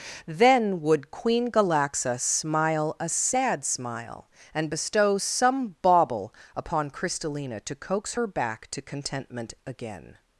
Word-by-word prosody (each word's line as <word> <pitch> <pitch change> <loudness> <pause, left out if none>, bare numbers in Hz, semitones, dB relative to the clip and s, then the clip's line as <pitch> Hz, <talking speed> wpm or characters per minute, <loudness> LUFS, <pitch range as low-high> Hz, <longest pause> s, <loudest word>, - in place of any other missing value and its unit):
Then 210 +1 +4
would 155 -1 +1
Queen 235 +1 0
Galaxa 145 - +1
smile 155 0 +1
a 165 - -4
sad 235 - +1
smile 120 -4 -5 0.2
and 155 0 -2
bestow 200 +5 +2
some 250 0 +1
bauble 175 -4 +4 0.2
upon 150 -3 -3
Crystallina 145 - -5
to 145 - -7
coax 195 +7 -5
her 240 -1 -2
back 110 - -5
to 140 - -6
contentment 135 -5 -9
again. 110 - -13
155 Hz, 120 wpm, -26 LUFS, 140-200 Hz, 0.2 s, Then